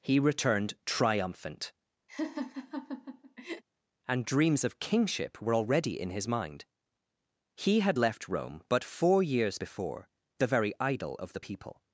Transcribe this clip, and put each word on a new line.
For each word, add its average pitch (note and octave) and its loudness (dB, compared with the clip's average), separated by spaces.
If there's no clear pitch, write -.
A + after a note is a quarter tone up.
He C3+ 4
returned B2+ 2
triumphant, G2 -2
and B2+ 0
dreams D3 4
of - -2
kingship - 0
were A2+ 2
already A2+ 0
in F2+ -4
his G2+ -4
mind. F#2 -4
He G#3 4
had F#3 2
left A#2 0
Rome D2 -4
but B2 2
four F#3+ 4
years A#2+ 0
before, - -8
the C3 4
very A2+ 2
idol A#2+ -2
of - -12
the - -8
people. - -12